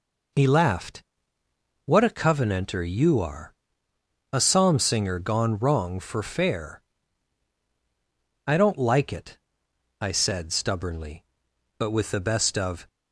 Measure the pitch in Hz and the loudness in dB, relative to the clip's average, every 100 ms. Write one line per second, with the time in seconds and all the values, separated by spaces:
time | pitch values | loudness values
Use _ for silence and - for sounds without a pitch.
0 | _ _ _ 147 131 147 165 95 - - | _ _ _ 2 4 4 4 0 -8 -18
1 | _ _ _ _ _ _ _ _ - 175 | _ _ _ _ _ _ _ _ 2 2
2 | 233 - 160 147 110 95 95 95 85 98 | 2 0 0 2 0 0 -2 -4 -4 2
3 | 165 131 80 73 - _ _ _ _ _ | 2 2 -2 -8 -16 _ _ _ _ _
4 | _ _ _ 131 - 190 190 139 - 117 | _ _ _ -2 2 4 4 4 2 0
5 | 98 90 92 110 113 107 127 143 87 92 | -2 -4 -2 0 0 0 0 0 -2 -6
6 | - 110 - - 180 92 76 - _ _ | -6 -6 -6 -2 -2 -2 -8 -16 _ _
7 | _ _ _ _ _ _ _ _ _ _ | _ _ _ _ _ _ _ _ _ _
8 | _ _ _ _ - 156 208 143 120 135 | _ _ _ _ -2 4 4 2 2 2
9 | 139 80 - - _ _ _ _ _ _ | 0 -8 -12 -20 _ _ _ _ _ _
10 | 101 90 - 92 80 - - 95 90 82 | -4 -2 -2 -2 -4 -4 -2 -4 -4 -6
11 | 78 80 _ _ _ _ _ _ 110 110 | -10 -14 _ _ _ _ _ _ -2 0
12 | 101 104 98 110 - 107 92 87 - _ | 0 -2 -2 0 0 -2 -4 -6 -14 _
13 | _ | _